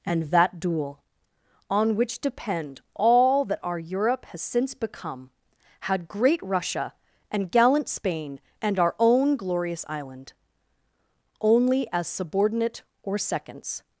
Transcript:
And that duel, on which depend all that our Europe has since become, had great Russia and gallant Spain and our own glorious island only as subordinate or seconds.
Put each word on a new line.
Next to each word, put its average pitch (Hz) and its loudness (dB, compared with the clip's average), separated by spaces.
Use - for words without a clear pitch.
And 165 -2
that 175 4
duel, 156 -2
on 214 2
which 220 -2
depend 156 -4
all 254 4
that 190 -2
our 175 -4
Europe 196 -2
has 165 -10
since 254 -2
become, 135 -8
had 185 -2
great 262 2
Russia 170 -4
and 196 -4
gallant 262 4
Spain 156 -4
and 208 0
our 175 2
own 262 4
glorious 175 -4
island 131 -10
only 247 4
as 175 -2
subordinate 208 -2
or 196 -4
seconds. - -8